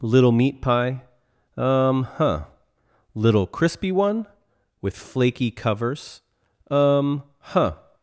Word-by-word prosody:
"Little 125 +1 +5
meat 130 +4 +2
pie?" 125 +1 0 0.5
"Um 130 0 +2
huh." 120 - -1 0.7
"Little 110 -3 +3
crispy 170 - -1
one? 205 +3 0 0.5
With 95 0 -5
flaky 125 -1 -1
covers?" 120 +5 -4 0.5
"Um 140 0 +3 0.2
huh." - - 0
130 Hz, 95 wpm, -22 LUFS, 120-140 Hz, 0.7 s, Little